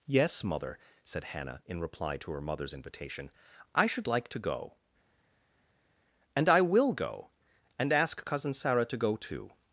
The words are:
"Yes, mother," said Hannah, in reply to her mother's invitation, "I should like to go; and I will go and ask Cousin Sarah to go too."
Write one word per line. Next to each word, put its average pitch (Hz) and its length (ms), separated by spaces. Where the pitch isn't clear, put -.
"Yes, 135 360
mother," 76 360
said - 220
Hannah, 67 420
in 90 120
reply 78 380
to 78 140
her 73 100
mother's 73 320
invitation, - 560
"I 196 100
should 220 220
like 120 220
to - 100
go; 71 340
and 156 140
I 175 100
will 202 320
go 62 380
and 143 160
ask 156 280
Cousin 143 300
Sarah 123 320
to 123 120
go 110 200
too." 101 340